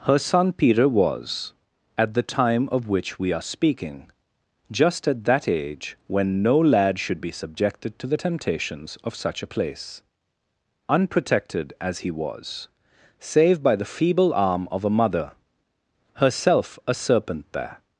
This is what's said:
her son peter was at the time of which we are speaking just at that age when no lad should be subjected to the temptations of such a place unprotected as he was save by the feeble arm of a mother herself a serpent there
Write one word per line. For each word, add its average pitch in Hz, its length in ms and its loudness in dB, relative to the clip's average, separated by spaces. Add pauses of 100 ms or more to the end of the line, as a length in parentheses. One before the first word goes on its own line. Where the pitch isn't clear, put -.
her 139 120 4
son 180 360 2
peter 123 360 4
was 82 640 0 (420)
at 110 200 -2
the 120 80 0
time 120 460 0
of 123 180 -2
which 95 320 -2
we 92 140 0
are 80 80 -4
speaking 80 680 -4 (640)
just 147 340 0
at 120 200 -2
that 127 200 2
age 76 600 -4
when 98 360 0
no 123 160 4
lad 101 400 4
should 85 220 -6
be 82 120 -8
subjected 101 680 -4
to - 80 -10
the 139 100 -2
temptations 82 920 -6
of 113 120 -8
such - 260 -6
a - 80 -12
place - 540 -8 (840)
unprotected 131 920 0
as 90 180 -4
he 90 120 -4
was 76 560 -10 (500)
save 160 460 4
by 123 120 6
the 101 140 -6
feeble 175 460 2
arm 92 340 0
of 95 140 -4
a 104 60 2
mother 101 420 0 (840)
herself 135 680 2
a 123 80 0
serpent 98 580 0
there 65 260 -8 (220)